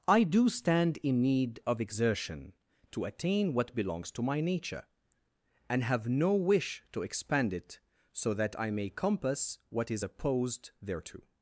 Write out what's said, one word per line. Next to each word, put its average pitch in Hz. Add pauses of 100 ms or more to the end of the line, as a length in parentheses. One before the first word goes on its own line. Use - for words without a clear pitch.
I 214
do 214
stand 170
in 131
need 131
of 120
exertion 101 (380)
to 101
attain 185
what 120
belongs 90
to 120
my 139
nature, 175 (840)
and 123
have 117
no 151
wish 190 (100)
to 104
expand 110
it - (320)
so -
that 104
I 110
may 104
compass - (120)
what 117
is 104
opposed 123 (100)
thereto. 92 (140)